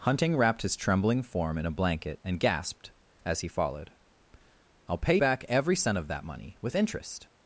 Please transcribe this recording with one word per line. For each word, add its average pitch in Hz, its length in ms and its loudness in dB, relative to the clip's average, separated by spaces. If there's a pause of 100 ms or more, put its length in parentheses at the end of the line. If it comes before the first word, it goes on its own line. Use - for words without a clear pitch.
Hunting 160 340 2
wrapped 113 280 4
his 92 120 -2
trembling 101 460 2
form 80 380 -2
in 80 80 -2
a 82 40 0
blanket 80 520 -2
and 90 160 -2
gasped, - 520 -2 (320)
as 85 180 -2
he 87 60 -6
followed, 76 440 -4 (960)
"I'll 87 100 -2
pay 170 200 2
back 131 320 2
every 143 280 2
cent 107 200 0
of 78 120 -2
that 73 180 -6
money 73 360 -12
with 113 140 -4
interest." - 540 -4 (160)